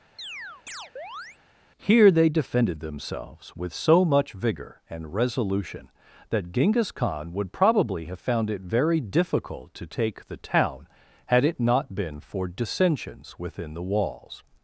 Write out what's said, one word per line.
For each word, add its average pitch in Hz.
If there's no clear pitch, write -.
Here 214
they 160
defended 123
themselves 76
with 87
so 175
much 143
vigor 101
and 80
resolution 98
that 90
Genghis 202
Khan 82
would 95
probably 127
have 90
found 113
it 98
very 143
difficult 107
to 87
take -
the -
town 135
had 123
it -
not 120
been 78
for 92
dissensions 113
within 85
the 85
walls. 92